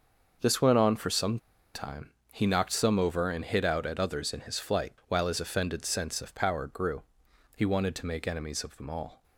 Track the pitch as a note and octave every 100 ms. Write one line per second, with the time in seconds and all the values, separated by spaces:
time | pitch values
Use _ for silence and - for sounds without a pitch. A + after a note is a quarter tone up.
0 | _ _ _ _ B2 - C3+ A#2+ A2 A2
1 | A2 - F#2+ A#2 _ _ _ - - C#2+
2 | - _ _ - G2+ F#2 F#2 - A2+ G2+
3 | F2+ E2+ F2 E2+ D#2+ G2+ F2+ D#2+ D#2 E2
4 | F#2 F2 D2+ E2 - - - G2+ - _
5 | _ F2+ F2 E2 E2 F#2+ F2+ E2 - -
6 | E2 - - - G2 E2 C#2 - F2+ C#2
7 | - _ _ _ _ - G#2 F#2+ F#2+ F2
8 | F2 D#2+ F2+ E2 D#2 D2 D#2 - C2+ E2
9 | D2+ - _